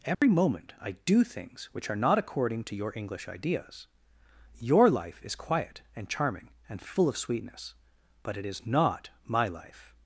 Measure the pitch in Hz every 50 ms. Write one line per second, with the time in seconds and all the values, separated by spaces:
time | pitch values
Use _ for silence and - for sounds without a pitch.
0 | - 135 180 _ 294 262 190 165 185 165 101 80 - - - - - 101 95 -
1 | _ - 196 240 240 - - - 87 87 - - - - _ - - - 107 101
2 | 117 143 196 220 196 - - 143 127 113 113 113 110 - 104 101 104 107 - 113
3 | 104 95 101 90 - 92 92 92 95 170 175 104 - - - - - _ _ _
4 | _ _ _ _ _ _ _ - - - - - 113 117 143 202 247 220 143 98
5 | 85 85 - - - 104 - - - - 160 165 101 - - - - _ - -
6 | 101 - - - 151 135 101 - - - - _ _ - 110 95 - - - -
7 | 180 147 117 - - - 120 113 104 - - - - - - _ _ _ _ _
8 | _ _ _ _ _ 113 98 101 98 101 95 - - 107 117 151 170 123 85 -
9 | - - _ _ _ - 113 117 117 101 85 80 - - - - - - - _
10 | _